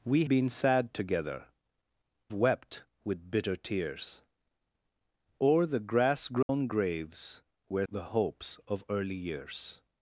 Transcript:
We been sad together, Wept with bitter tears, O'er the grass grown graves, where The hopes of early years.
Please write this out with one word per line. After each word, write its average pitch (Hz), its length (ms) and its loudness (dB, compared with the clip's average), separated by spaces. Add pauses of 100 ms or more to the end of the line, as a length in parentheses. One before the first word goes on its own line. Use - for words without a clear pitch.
We 147 260 4
been 131 180 6
sad 127 460 2
together, 82 540 -2 (840)
Wept 113 520 0 (200)
with 90 260 -4
bitter 101 260 0
tears, 82 640 -6 (1160)
O'er 156 280 6
the 139 140 -2
grass 120 480 0
grown 135 380 0
graves, 87 760 -4 (240)
where 95 220 -2
The 95 180 -8
hopes - 600 -2
of 98 240 -4
early 98 320 -2
years. 76 600 -8 (200)